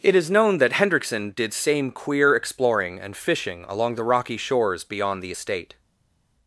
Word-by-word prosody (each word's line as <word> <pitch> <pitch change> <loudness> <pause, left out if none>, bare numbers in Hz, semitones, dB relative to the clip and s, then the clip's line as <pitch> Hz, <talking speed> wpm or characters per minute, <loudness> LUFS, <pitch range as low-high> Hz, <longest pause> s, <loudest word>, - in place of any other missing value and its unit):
It 195 - +5
is 180 -1 +3
known 210 -2 +5
that - - +4
Hendrickson 115 - +1
did 110 -3 -2
same 145 -3 0
queer 140 +1 +3
exploring 100 -8 -1
and 100 +1 -12
fishing 90 - -3
along 115 +5 -2
the 115 - -4
rocky 125 0 +1
shores 105 - -1
beyond 100 -2 -4
the 90 0 -10
estate. - - -7
120 Hz, 165 wpm, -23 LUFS, 100-145 Hz, -, It